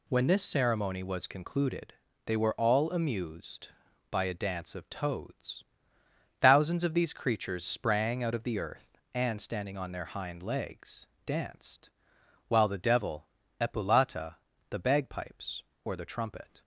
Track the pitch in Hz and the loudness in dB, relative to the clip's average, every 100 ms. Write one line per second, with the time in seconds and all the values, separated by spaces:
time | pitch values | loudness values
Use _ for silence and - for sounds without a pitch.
0 | _ 123 131 196 - 147 123 110 101 95 | _ 2 4 2 2 2 2 2 -2 -2
1 | 92 92 - 92 - 139 143 - - _ | -2 -4 -4 -8 -2 0 0 -2 -10 _
2 | _ _ - 110 110 - 113 131 160 175 | _ _ -2 2 2 4 4 4 4 0
3 | 160 104 82 82 - - - _ _ _ | 0 -2 -4 -8 -12 -14 -16 _ _ _
4 | _ 98 95 90 98 90 - 95 - - | _ -2 -2 -2 -4 -4 -6 -8 -10 -4
5 | 147 104 73 - - - _ _ _ _ | -4 -4 -8 -14 -12 -12 _ _ _ _
6 | _ _ _ _ 131 143 151 170 170 160 | _ _ _ _ 8 8 6 0 0 0
7 | 165 - - 110 - 90 - - 113 104 | -2 -2 -2 -2 -4 -2 -2 0 2 2
8 | 110 123 120 113 120 107 78 - - _ | 0 -2 -2 -2 -2 -2 -4 -8 -20 _
9 | _ 127 123 107 - 110 101 95 92 90 | _ -2 -2 -2 -4 -4 -4 -6 -6 -6
10 | 85 101 92 87 95 135 98 - - - | -6 -6 -6 -6 -4 -4 -4 -10 -18 -18
11 | - _ - 156 139 - - - - _ | -18 _ -4 -4 -4 -10 -14 -14 -18 _
12 | _ _ _ _ _ 113 107 98 117 120 | _ _ _ _ _ 4 4 2 2 2
13 | 98 76 _ _ _ _ 117 120 98 120 | 2 -6 _ _ _ _ -2 -2 4 4
14 | 135 - 80 - _ _ _ 98 123 143 | 4 -4 -10 -14 _ _ _ -4 2 0
15 | 131 - - - - - - _ 110 87 | 0 -10 -10 -12 -10 -10 -14 _ -8 -6
16 | 85 - 110 90 - - | -6 -6 -6 -8 -16 -20